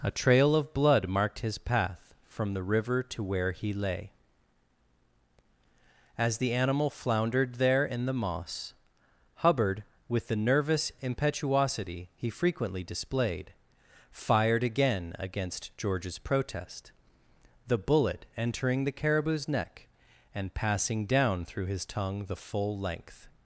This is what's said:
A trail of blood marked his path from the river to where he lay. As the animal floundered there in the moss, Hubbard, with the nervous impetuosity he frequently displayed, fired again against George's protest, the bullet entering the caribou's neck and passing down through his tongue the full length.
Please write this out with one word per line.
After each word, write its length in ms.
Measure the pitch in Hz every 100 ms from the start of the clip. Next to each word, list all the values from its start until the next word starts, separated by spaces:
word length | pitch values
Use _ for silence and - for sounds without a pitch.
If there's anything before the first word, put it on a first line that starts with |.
A 60 | -
trail 460 | - 135 127 147
of 180 | 156 143
blood 340 | 143 147 127 92
marked 320 | 98 104 -
his 200 | 117 -
path 560 | - 120 90 90 - -
from 300 | _ - 104
the 80 | 98
river 400 | 92 110 110 127
to 180 | 127 -
where 300 | 98 95 92
he 200 | 90 107
lay. 380 | 101 98 90 95 _ _ _ _ _ _ _ _ _ _ _ _ _ _ _ _ _ _ _ _ -
As 220 | 117 110
the 140 | 127
animal 360 | 123 131 143 147
floundered 680 | - 127 110 113 127 131
there 300 | 120 131 131
in 220 | 143 120 127
the 60 |
moss, 600 | 131 101 82 85 - - _ _ _ _ _ _ -
Hubbard, 400 | 165 135 101 98 - _ _
with 180 | 120 -
the 80 |
nervous 560 | 107 110 139 143 156 - -
impetuosity 1080 | 127 123 147 - 139 135 135 - 90 87 90 _
he 140 | 120
frequently 520 | - 180 - 104 92
displayed, 680 | 87 107 - 131 117 82 80 - _ _ _ - -
fired 520 | - - 113 113 117
again 500 | 120 113 135 98 85 -
against 580 | 95 101 92 - - -
George's 400 | 104 92 90 -
protest, 720 | - 139 135 95 90 - - _ _ _ _ _ - _ -
the 100 | 117
bullet 480 | 92 151 110 - -
entering 500 | - 117 - 127 131
the 60 | 139
caribou's 560 | - 151 151 156 156 143
neck 400 | 139 82 - - _ _ _ _
and 220 | 104 95
passing 500 | - 110 101 - 110
down 400 | 101 131 127 90
through 220 | 85 - 95
his 180 | 98
tongue 400 | - - 95 101 95
the 80 |
full 400 | 95 - 104 101
length. 560 | 101 95 85 - - - _